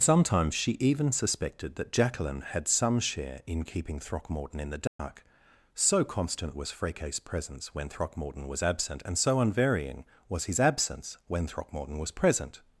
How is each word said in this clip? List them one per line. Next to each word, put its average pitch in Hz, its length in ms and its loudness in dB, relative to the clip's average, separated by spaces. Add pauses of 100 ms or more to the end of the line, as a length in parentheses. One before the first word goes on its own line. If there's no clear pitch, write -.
Sometimes 101 540 6
she - 240 0
even 143 320 4
suspected - 640 -2
that - 160 -6
Jacqueline 85 500 0
had 80 260 -4
some 120 320 4
share 67 460 -4
in 82 180 -2
keeping 78 360 -6
Throckmorton 76 600 -6
in 71 120 -6
the 73 80 -8
dark, - 440 -8 (520)
so - 280 4
constant 82 520 -2
was 71 160 -6
Freke's 80 480 -4
presence - 560 -6
when 73 120 -4
Throckmorton 71 600 -6
was 69 160 -4
absent, 85 420 0
and 92 100 -2
so 131 240 2
unvarying 98 680 2 (220)
was 87 180 -2
his 95 140 0
absence 131 680 2
when 85 180 0
Throckmorton 73 540 -6
was 78 100 -4
present. - 540 0 (160)